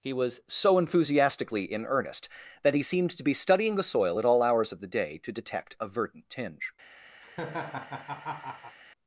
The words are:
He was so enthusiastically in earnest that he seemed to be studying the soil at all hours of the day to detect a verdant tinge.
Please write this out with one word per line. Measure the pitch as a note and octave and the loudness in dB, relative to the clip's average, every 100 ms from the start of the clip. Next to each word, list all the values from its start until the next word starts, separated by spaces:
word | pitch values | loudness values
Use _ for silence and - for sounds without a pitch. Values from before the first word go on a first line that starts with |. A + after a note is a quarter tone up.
He | C3+ | -6
was | B2+ B2 - - | -2 -2 -4 -6
so | - G3+ F#3 | 2 4 4
enthusiastically | E3+ F3 D3 C#3+ C#3 - - G#2+ F#2 | 4 2 4 4 4 2 -4 -4 -4
in | G#2+ | -6
earnest | A2+ C3+ F2 - - - - - | -2 -2 -2 -10 -12 -18 -20 0
that | D3 | 2
he | C#3+ | 4
seemed | C#3 F3+ F3 | 2 2 0
to | - | 0
be | C#3 | -2
studying | C3 - F#3+ A3 | 0 4 4 4
the | G3+ | 0
soil | F3+ B2 F#2 F2 | 0 2 2 2
at | |
all | A#2+ A#2+ | 4 4
hours | A#2+ A#2 G#2+ | 6 4 0
of | E2+ | -6
the | F#2+ | -6
day | A2+ D#2 D#2 | -4 -4 -8
to | - | -10
detect | A2 - G2+ - - | -10 -6 -8 -8 -12
a | G#2+ | -8
verdant | G#2+ G#2 - _ | -4 -6 -8 _
tinge. | - G#2 D2+ - _ - - - - - - D3+ D#3+ - - - F3 - C#3+ D#3 D3 C3+ - - - - _ | -10 -10 -10 -12 _ -20 -20 -20 -20 -18 -12 -8 -8 -8 -12 -12 -14 -12 -12 -10 -10 -12 -14 -18 -20 -20 _